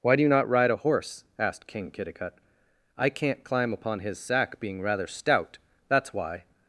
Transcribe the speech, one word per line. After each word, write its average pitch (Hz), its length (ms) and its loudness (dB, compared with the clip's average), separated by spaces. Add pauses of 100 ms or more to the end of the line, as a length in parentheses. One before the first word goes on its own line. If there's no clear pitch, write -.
"Why 123 140 6
do 143 80 2
you 147 60 4
not 135 200 4
ride 123 220 4
a 110 60 0
horse?" - 460 -2 (140)
asked 104 300 -4
King 98 240 -10
Kitticut. 90 420 -8 (640)
"I 127 120 2
can't 139 360 -4
climb 123 300 0
upon 107 260 -4
his 95 200 -6
sack, 127 400 -2
being 95 220 -6
rather 98 260 -2
stout; - 500 0 (300)
that's - 260 2
why. 87 300 -6 (240)